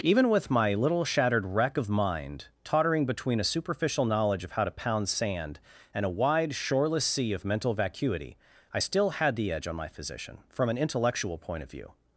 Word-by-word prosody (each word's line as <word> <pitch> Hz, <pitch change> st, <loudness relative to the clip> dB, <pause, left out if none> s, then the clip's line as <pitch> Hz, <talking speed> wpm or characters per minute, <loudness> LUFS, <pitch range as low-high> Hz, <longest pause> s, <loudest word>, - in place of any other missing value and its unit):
Even 225 Hz, +8 st, +6 dB
with 205 Hz, -2 st, +2 dB
my 115 Hz, -6 st, +4 dB
little, 155 Hz, +11 st, +2 dB
shattered 115 Hz, -8 st, +3 dB
wreck 110 Hz, +10 st, +1 dB
of 135 Hz, -7 st, 0 dB
mind, 80 Hz, -10 st, -2 dB, 0.2 s
tottering 155 Hz, -1 st, +3 dB
between 130 Hz, -2 st, -1 dB
a -, -, -1 dB
superficial 165 Hz, -, 0 dB
knowledge 105 Hz, -5 st, +1 dB
of 90 Hz, -, -11 dB
how -, -, +1 dB
to -, -, -2 dB
pound 110 Hz, -3 st, -2 dB
sand 90 Hz, -7 st, -2 dB, 0.3 s
and 100 Hz, -, -2 dB
a 100 Hz, -, +1 dB
wide, 150 Hz, -, +1 dB
shoreless 150 Hz, +1 st, +1 dB
sea 120 Hz, -4 st, +1 dB
of 95 Hz, -, -6 dB
mental 110 Hz, +3 st, 0 dB
vacuity, 100 Hz, -3 st, -3 dB, 0.4 s
I -, -, -1 dB
still 200 Hz, +1 st, +2 dB
had 150 Hz, -6 st, +1 dB
the 105 Hz, -6 st, -2 dB
edge 80 Hz, +1 st, -4 dB
on 80 Hz, -1 st, -5 dB
my 80 Hz, -1 st, -6 dB
physician, -, -, -10 dB
from 130 Hz, -3 st, 0 dB
an 115 Hz, -, -1 dB
intellectual 120 Hz, -, -1 dB
point 80 Hz, -4 st, -8 dB
of -, -, -18 dB
view. -, -, -14 dB
115 Hz, 195 wpm, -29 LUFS, 100-150 Hz, 0.4 s, Even